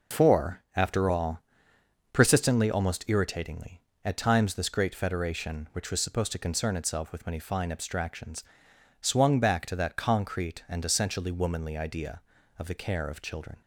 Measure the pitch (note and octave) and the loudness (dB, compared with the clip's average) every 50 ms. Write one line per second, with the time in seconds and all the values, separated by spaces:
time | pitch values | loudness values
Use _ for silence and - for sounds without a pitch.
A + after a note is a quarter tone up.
0 | _ _ - - D#3 D#3+ A2 D#2+ C#2 E2+ F2+ - _ _ _ - D2 - - F#2+ | _ _ 4 6 8 8 8 6 4 -4 -8 -10 _ _ _ 0 0 2 2 2
1 | F#2+ F#2+ F2+ E2+ E2+ D#2+ E2 - _ _ _ _ _ _ _ _ _ _ _ _ | 2 4 2 2 0 -2 -4 -6 _ _ _ _ _ _ _ _ _ _ _ _
2 | _ _ - - B2 - - B2+ - C3+ B2+ A#2 A2 G#2+ - G2 G2 F#2 F2 - | _ _ 4 6 6 8 6 4 4 2 2 4 2 2 2 2 2 0 0 -2
3 | - - G#2+ G2+ F#2 - - E2+ D#2+ D#2+ D#2 E2 E2 - F2+ - _ _ _ _ | -2 0 0 0 0 0 -4 -8 -8 -8 -10 -12 -12 -14 -18 -20 _ _ _ _
4 | _ G#2 F#2+ - - A#2 A2+ A2+ G#2+ G2 - - F2+ - - G#2+ G2 F#2 - - | _ -6 -4 0 2 4 4 6 4 2 0 -4 -6 -2 0 0 0 0 -2 -2
5 | G2 F#2 F#2 F2 F2 E2+ D#2+ - - E2+ D#2+ D#2 D#2 - _ A2+ - - F#2+ F2 | -2 -2 0 0 -2 -2 -4 -4 -6 -6 -8 -8 -10 -8 _ -10 -6 -4 -4 -4
6 | - - - A#2+ G#2+ - - - - F#2 E2 - - A2 F#2+ E2+ D#2+ - - E2 | -4 -2 -2 -2 -2 -2 -4 -4 -4 -2 -2 0 0 0 -2 -2 -4 -4 -4 -4
7 | E2 - - E2 - E2+ E2+ D#2+ - - G2 F#2+ F2+ E2+ D#2+ - - - - F2+ | -6 -6 -10 -8 -6 -6 -6 -6 -4 -4 -2 -2 -2 -2 -4 -6 -8 -6 -4 -4
8 | E2+ E2+ - - - E2+ D#2+ - - - - _ _ - - _ _ _ _ _ | -4 -4 -8 -12 -12 -12 -12 -12 -14 -16 -20 _ _ -20 -20 _ _ _ _ _
9 | - - - B2+ C3+ C#3+ C#3+ B2+ A#2 G#2+ F2+ E2 - - F#2+ F2+ F2 E2 - - | -4 0 4 4 6 6 6 4 4 4 2 2 -2 -6 -2 -2 -2 -2 -2 -2
10 | - - A2+ G#2+ G2 - - - F2+ E2 - - - - F2+ F2 E2 E2 - - | 2 2 2 2 2 -2 -4 -4 -4 -4 -6 -10 -10 -6 -6 -4 -2 0 0 0
11 | A2 F#2 - G2 F2 F#2 F2 F2 F2+ E2+ E2 E2 D#2+ D#2 D#2 D#2 D#2+ D#2+ D#2+ E2 | 0 0 -2 -2 -4 -4 0 0 0 0 0 -2 -4 -6 -4 -6 -6 -4 -4 -6
12 | D2+ - - - _ _ _ _ _ _ _ - F2 E2+ F2+ - - - F#2+ E2+ | -6 -6 -8 -12 _ _ _ _ _ _ _ -10 -8 -8 -6 -6 -4 -2 -2 -2
13 | D2+ C#2+ D2+ - - - - D#2+ D2+ - - - _ | -2 -4 -6 -8 -10 -10 -8 -8 -10 -10 -16 -16 _